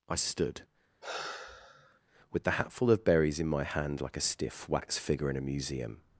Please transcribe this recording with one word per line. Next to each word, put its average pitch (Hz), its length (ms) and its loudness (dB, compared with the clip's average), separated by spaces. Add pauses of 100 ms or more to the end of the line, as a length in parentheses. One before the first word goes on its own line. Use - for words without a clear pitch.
I 82 60 0
stood, - 480 0 (1700)
with - 120 0
the - 80 2
hatful - 400 2
of 107 140 6
berries 78 340 6
in 82 80 0
my 73 160 0
hand, 73 380 -2
like 67 160 -6
a 73 40 -4
stiff - 480 -4
wax - 300 -2
figure 71 320 0
in 67 60 -2
a 65 40 -2
museum. 67 600 -6 (200)